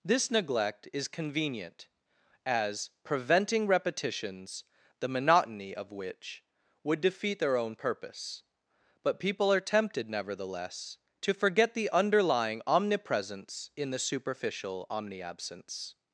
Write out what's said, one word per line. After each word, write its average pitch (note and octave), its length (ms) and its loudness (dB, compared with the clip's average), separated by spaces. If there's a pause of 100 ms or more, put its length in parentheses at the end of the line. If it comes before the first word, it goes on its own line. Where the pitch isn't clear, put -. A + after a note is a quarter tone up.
This A#3 280 2
neglect C3+ 640 0
is C#3+ 140 -4
convenient C#3 800 -4 (560)
as G#2+ 460 -2 (140)
preventing F3+ 640 2
repetitions A2+ 960 -2 (360)
the B2+ 80 -4
monotony B2+ 680 2
of G2+ 160 -8
which - 520 -10 (400)
would D#3 180 0
defeat G3 380 0
their C3+ 200 2
own A2+ 180 -2
purpose, - 680 -6 (600)
but - 160 2
people G3 320 2
are F#3+ 80 6
tempted G3+ 480 0
nevertheless F#2+ 920 -6 (220)
to G3 140 0
forget G#3 400 4
the A3 160 -2
underlying D#3+ 760 4
omnipresence C#3 1120 -2
in C#3+ 140 -4
the C3 80 -4
superficial G#2+ 920 -4
omniabsence. F#2 1040 -8 (180)